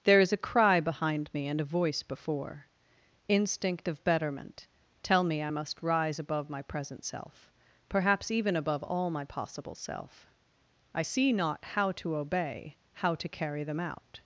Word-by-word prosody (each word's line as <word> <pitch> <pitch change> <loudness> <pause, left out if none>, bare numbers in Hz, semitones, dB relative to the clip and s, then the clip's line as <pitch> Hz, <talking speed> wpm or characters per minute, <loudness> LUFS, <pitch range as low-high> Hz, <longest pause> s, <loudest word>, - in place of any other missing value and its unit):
There 200 0 +10
is 190 0 +6
a - - +4
cry 205 -3 +6
behind 155 -2 -1
me, 145 -1 -3
and 150 +2 -1
a - - 0
voice 165 -1 +1
before; 140 +1 -6 0.6
instinct 200 -4 +2
of 160 -5 -4
betterment 155 -5 -1 0.4
tell 185 -1 +5
me 155 -3 0
I 150 - -3
must 150 +1 -5
rise 160 -2 +1
above 150 -1 -3
my 140 -2 -6
present 145 0 -8
self - - -9 0.4
perhaps 200 +1 +3
even 220 -4 +2
above 155 -2 -1
all 180 +3 -1
my 145 -3 -4
possible - - -8
self: - - -10 0.7
I 165 - 0
see 260 - +3
not 165 -8 0
how 200 -2 +1
to 165 -3 -4
obey, 150 -1 -3 0.2
how 175 -2 +1
to 175 - -6
carry 150 -2 -4
them 150 +1 -4
out! 175 -1 -5
160 Hz, 170 wpm, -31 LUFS, 150-180 Hz, 0.7 s, There